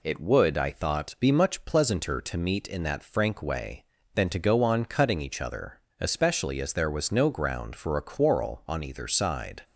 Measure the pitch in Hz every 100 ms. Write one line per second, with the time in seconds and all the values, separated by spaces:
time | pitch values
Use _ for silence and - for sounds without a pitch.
0 | 80 - 85 135 87 71 71 - 80 76
1 | - - 127 143 185 - - 160 131 90
2 | - 65 - 85 87 98 - 92 78 71
3 | - 110 107 104 71 65 104 - _ _
4 | _ - 92 95 104 117 117 113 113 -
5 | 139 85 69 - 62 60 - - _ _
6 | - - 165 - 69 67 69 - 78 76
7 | - 104 151 101 71 62 57 - 82 73
8 | - - 151 78 55 58 - 80 71 65
9 | 60 - 95 67 50 - -